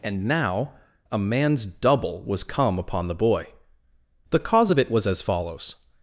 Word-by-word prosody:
And 100 -2 -4
now 130 - -1 0.4
a - - -1
man's 125 +5 +1
double 85 -3 0
was 100 -1 +1
come 105 -2 0
upon 90 -1 -5
the 85 - -5
boy. 110 +6 +1 0.8
The - - +3
cause 225 -3 +4
of 180 - +3
it 130 -2 +3
was 115 -2 +2
as 95 -2 +2
follows. 85 -1 -4
105 Hz, 170 wpm, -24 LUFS, 90-135 Hz, 0.8 s, cause